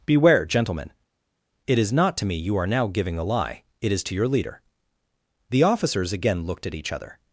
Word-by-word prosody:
"Beware, 155 +2 +6
gentlemen; 115 -11 -1 0.8
it 130 -3 +3
is 110 +1 +1
not 175 +6 +3
to - - -2
me 95 -3 -2
you 95 +6 -2
are 90 -2 -1
now 120 +3 +1
giving 90 -4 -3
a - - -3
lie, - - -3 0.2
it 110 -3 -1
is 95 -2 0
to 95 - -5
your 110 +5 +1
leader." 130 -4 -2 0.9
The 130 +5 +4
officers 160 - +2
again 95 -4 -1
looked 90 0 -7
at - - -6
each 75 -1 -6
other. - - -10
105 Hz, 205 wpm, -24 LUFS, 90-130 Hz, 0.9 s, Beware